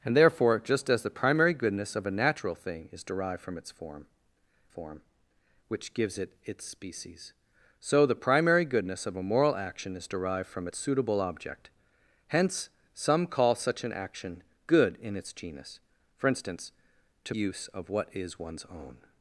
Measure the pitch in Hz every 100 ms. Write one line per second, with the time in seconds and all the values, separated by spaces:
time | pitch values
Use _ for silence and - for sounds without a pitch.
0 | 117 127 160 - 120 113 - 135 - 117
1 | - - 131 156 165 151 113 98 101 110
2 | 98 98 135 151 98 82 92 82 80 87
3 | - 95 95 90 - 85 - - 82 73
4 | 71 _ _ _ _ _ _ - 80 78
5 | _ _ _ _ _ _ _ 107 - -
6 | 107 98 90 _ - 101 - - 98 -
7 | - 82 - _ _ _ _ _ - 147
8 | 143 117 - 139 165 170 156 123 92 92
9 | 107 92 95 117 147 98 95 - 98 92
10 | - 95 92 92 92 95 87 - - 135
11 | 113 104 92 80 - - - _ _ _
12 | _ _ _ 156 185 - - _ _ -
13 | - 156 175 - 120 117 - - 101 -
14 | 95 - 92 87 _ _ - 160 107 -
15 | 113 98 - - 73 71 - - _ _
16 | _ _ 135 127 - 85 - _ _ _
17 | _ _ - 113 101 - - 98 87 104
18 | - - 90 - 80 80 - 87 67 62
19 | _ _